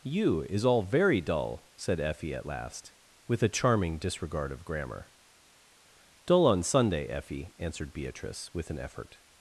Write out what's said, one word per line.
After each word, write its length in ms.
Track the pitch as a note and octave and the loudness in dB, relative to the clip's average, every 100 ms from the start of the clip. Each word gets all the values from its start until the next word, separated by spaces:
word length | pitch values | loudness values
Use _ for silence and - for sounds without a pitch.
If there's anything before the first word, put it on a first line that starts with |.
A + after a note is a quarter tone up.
"You 440 | C3+ F3+ G3+ E2 C2+ | -2 0 2 2 0
is 160 | G2+ | 0
all 160 | B2 A#2+ | 4 2
very 400 | F#2+ C3+ G3 A2+ | 2 4 4 4
dull," 500 | D#2+ D#2+ A1+ A#1+ - | 2 -2 -2 -6 -14
said 240 | - - E2+ | -10 -2 0
Effie 340 | D2+ D2+ D#2+ | 0 -2 -6
at 140 | C2 | -6
last, 480 | C#2+ C2 A#1+ - - _ _ _ - | -6 -8 -8 -12 -18 _ _ _ -4
with 160 | A#2 | 2
a 60 | A2 | 2
charming 500 | - C3 A2 F2 D#2+ | 2 2 4 2 -2
disregard 540 | F#2 - D#2+ D#2 C#2 | -4 -6 -6 -4 -4
of 100 | C2+ | -8
grammar. 500 | - D#2 C2 G1+ - _ _ _ _ _ _ _ _ _ _ _ | -6 -6 -6 -10 -14 _ _ _ _ _ _ _ _ _ _ _
"dull 220 | - F3+ D3+ | 4 6 8
on 160 | F#2 | 6
Sunday, 440 | F2 C#3 A2+ D#2+ C#2 | 4 4 4 2 -2
Effie," 480 | C#2 - C#2 E2 - | -6 -6 -10 -10 -8
answered 340 | E2+ - D2 | -8 -6 -8
Beatrice, 600 | D2+ C2 - - - - | -6 -8 -8 -10 -10 -8
with 160 | - - | -8 -6
an 80 | C#2+ | -8
effort. 440 | B1+ - - - _ _ | -8 -12 -16 -18 _ _